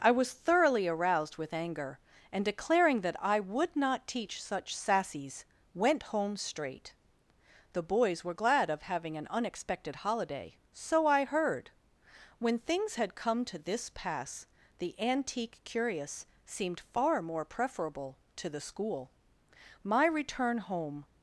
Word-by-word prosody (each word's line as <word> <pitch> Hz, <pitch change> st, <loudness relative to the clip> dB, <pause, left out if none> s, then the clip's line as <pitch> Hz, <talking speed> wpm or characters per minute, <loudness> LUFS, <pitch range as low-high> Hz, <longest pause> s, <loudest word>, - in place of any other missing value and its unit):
I 225 Hz, -, +9 dB
was 250 Hz, 0 st, +3 dB
thoroughly 305 Hz, -, +5 dB
aroused 165 Hz, -3 st, +2 dB
with 160 Hz, 0 st, -7 dB
anger, 160 Hz, -5 st, -5 dB, 0.3 s
and 195 Hz, +1 st, -1 dB
declaring 295 Hz, -, +5 dB
that 175 Hz, -3 st, -1 dB
I 205 Hz, +2 st, +4 dB
would 265 Hz, -, -1 dB
not 265 Hz, -4 st, +1 dB
teach 230 Hz, -7 st, -5 dB
such 195 Hz, -3 st, -4 dB
sassies, 155 Hz, -9 st, 0 dB, 0.3 s
went 250 Hz, -, +3 dB
home 205 Hz, -1 st, -1 dB
straight. 150 Hz, -8 st, -6 dB, 0.8 s
The 175 Hz, -, -2 dB
boys 190 Hz, 0 st, +2 dB
were 175 Hz, 0 st, -4 dB
glad 225 Hz, -, +4 dB
of 150 Hz, -1 st, -3 dB
having 165 Hz, -4 st, -4 dB
an 150 Hz, -, -8 dB
unexpected 195 Hz, -8 st, -4 dB
holiday, 215 Hz, +3 st, -3 dB, 0.2 s
so 320 Hz, -1 st, +2 dB
I 280 Hz, -2 st, +6 dB
heard. 300 Hz, +3 st, 0 dB, 0.7 s
When 235 Hz, 0 st, +1 dB
things 360 Hz, -, -1 dB
had 220 Hz, -6 st, -1 dB
come 230 Hz, +1 st, 0 dB
to 180 Hz, -7 st, -8 dB
this 205 Hz, +10 st, -4 dB
pass, -, -, -6 dB, 0.3 s
the 175 Hz, 0 st, -6 dB
antique 245 Hz, 0 st, -1 dB
curious 230 Hz, -12 st, -3 dB, 0.2 s
seemed 180 Hz, -4 st, -4 dB
far 285 Hz, +3 st, +1 dB
more 165 Hz, -1 st, -4 dB
preferable 155 Hz, -, -4 dB, 0.2 s
to 175 Hz, -, -5 dB
the 150 Hz, -2 st, -8 dB
school. 145 Hz, -9 st, -5 dB, 0.7 s
My 230 Hz, +9 st, +5 dB
return 265 Hz, -7 st, +1 dB
home 160 Hz, -8 st, -6 dB
205 Hz, 140 wpm, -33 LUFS, 165-250 Hz, 0.8 s, I